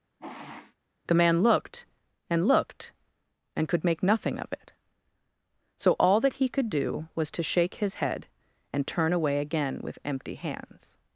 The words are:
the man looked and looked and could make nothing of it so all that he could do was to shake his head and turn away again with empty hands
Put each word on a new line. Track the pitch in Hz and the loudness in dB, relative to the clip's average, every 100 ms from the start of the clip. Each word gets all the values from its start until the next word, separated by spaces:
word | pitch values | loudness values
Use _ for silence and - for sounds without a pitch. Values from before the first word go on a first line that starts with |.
| _ _ - - - - - _ _ _ - | _ _ -16 -14 -14 -16 -20 _ _ _ 2
the | |
man | 170 170 170 | 4 6 4
looked | 220 185 - - - _ _ _ _ | 4 2 0 -14 -14 _ _ _ _
and | 170 190 | 0 4
looked | 214 120 - - _ _ _ _ _ _ | 2 2 -12 -16 _ _ _ _ _ _
and | - 156 | -6 -2
could | 170 | 0
make | 170 165 | 0 0
nothing | 180 220 151 - | 2 2 0 -6
of | - | -8
it | - - _ _ _ _ _ _ _ _ _ _ _ | -10 -12 _ _ _ _ _ _ _ _ _ _ _
so | 190 - | 2 4
all | 180 208 | 4 4
that | 262 | 2
he | - 262 | 0 0
could | - 233 | 0 -2
do | 151 131 143 160 | -2 -2 -4 -6
was | - 156 | -6 -4
to | - | -4
shake | 160 - 175 | -2 0 0
his | - 202 | -2 -6
head | - 135 - - _ _ _ _ | -2 -4 -4 -10 _ _ _ _
and | 143 139 | -4 -2
turn | - 160 | 0 0
away | 175 151 143 | 0 0 -2
again | 147 160 139 131 | -2 -2 -2 -4
with | - - | -8 -8
empty | - 135 - | -6 -6 -6
hands | 143 165 - - - - _ _ | -8 -8 -8 -12 -20 -20 _ _